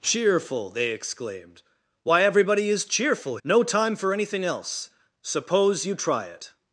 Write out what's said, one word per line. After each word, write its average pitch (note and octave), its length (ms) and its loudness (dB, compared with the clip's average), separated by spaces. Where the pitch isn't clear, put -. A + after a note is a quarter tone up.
"Cheerful!" D#3+ 680 0
they A#2 180 -2
exclaimed, G2 720 -10
"why, E3+ 220 4
everybody G3+ 480 4
is G#3 140 0
cheerful G#3 580 -2
no A3 220 4
time A3 320 0
for F#3+ 160 -2
anything G3+ 320 -4
else! - 460 -6
Suppose G3 640 0
you G3 120 -4
try A#2 300 -2
it!" - 260 -16